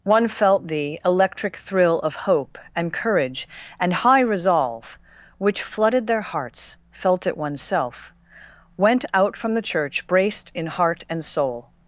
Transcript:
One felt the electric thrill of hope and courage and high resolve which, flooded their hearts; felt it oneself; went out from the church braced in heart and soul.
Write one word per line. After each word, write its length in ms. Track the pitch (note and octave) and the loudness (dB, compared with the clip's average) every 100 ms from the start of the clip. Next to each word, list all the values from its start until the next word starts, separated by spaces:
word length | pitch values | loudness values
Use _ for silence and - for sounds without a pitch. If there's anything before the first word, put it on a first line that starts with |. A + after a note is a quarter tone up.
One 240 | G3 A3 A#3 | 4 4 2
felt 400 | - G3 G3 F3+ | 2 4 4 0
the 320 | D3+ D3 D3+ | -4 -4 -2
electric 500 | F#3 F#3 F#3+ - G3 - | 0 2 2 0 -8 -8
thrill 420 | - F#3+ F3 E3 | -4 2 2 2
of 160 | D#3 | -2
hope 420 | - - E3 C3 - - | -4 0 0 0 -16 -10
and 160 | - E3+ | -6 -6
courage 560 | - A3+ F#3+ C3 C3 - - - - | -4 0 0 0 -6 -14 -18 -20 -4
and 140 | F3+ | -2
high 280 | E3+ B3 C4+ | 2 4 4
resolve 760 | B3 G3 F3+ E3+ B2+ A#2 - - _ - - _ | 4 0 2 2 2 -4 -14 -20 _ -20 -20 _
which, 240 | G3 G3+ | -2 -2
flooded 460 | - - G#3+ B3+ A3 | -8 0 2 2 0
their 140 | A3+ | -2
hearts; 540 | G3 D#3+ B2 - - - _ | -2 -6 -6 -6 -6 -8 _
felt 380 | - F#3 F#3 F#3 | -2 0 2 0
it 100 | - | -4
oneself; 720 | D3 C#3+ - F#3 B2 - - _ _ - - - _ - | -4 -2 0 0 -2 -6 -20 _ _ -20 -20 -20 _ 2
went 280 | G3+ B3 - | 2 2 0
out 240 | F#3+ G3 - | 0 0 0
from 160 | A3+ | -2
the 80 | A3+ | -2
church 480 | G#3+ D#3+ C#3 - - | -2 -2 -2 -6 0
braced 460 | F3+ G3+ - - | 2 2 -2 -6
in 120 | F3 D#3+ | -8 -8
heart 360 | - E3+ E3 - | 0 -2 -2 -6
and 160 | E3 | -4
soul. 440 | D3+ - C#3 A#2+ B2 _ | -2 0 -2 -4 -12 _